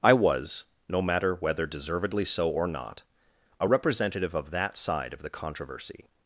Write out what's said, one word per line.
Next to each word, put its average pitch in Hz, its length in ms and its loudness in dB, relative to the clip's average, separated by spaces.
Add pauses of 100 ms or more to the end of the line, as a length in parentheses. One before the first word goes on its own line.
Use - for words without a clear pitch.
I 117 100 10
was, 78 500 2 (260)
no 92 120 2
matter 90 340 0
whether 80 300 -2
deservedly 87 600 -4
so 85 240 0
or 82 180 0
not, 65 360 -8 (560)
a - 80 2
representative 104 720 2
of 76 160 -2
that 90 260 -2
side 69 380 -4
of 71 100 -16
the 78 60 -8
controversy. - 800 -10 (180)